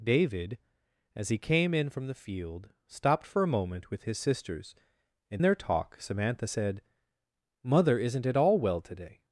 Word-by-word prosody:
David, 120 - +1 0.6
as 105 -1 -5
he 115 - +1
came 165 - +3
in 150 -3 +1
from 135 -1 -8
the 135 - -6
field, 90 -3 -10 0.2
stopped 145 +3 +1
for 200 - +1
a 185 - 0
moment 90 -3 -3
with 100 0 -8
his 115 -1 -4
sisters 125 - -3 0.5
and - - -5
their 195 +2 +6
talk - - -3
Samantha 110 +4 -3
said: 105 -2 -3 0.8
"Mother 145 -1 +5
isn't 125 +1 -2
at 130 +1 +1
all 195 +10 +7
well 90 - 0
today." 90 0 -16
120 Hz, 165 wpm, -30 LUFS, 100-145 Hz, 0.8 s, all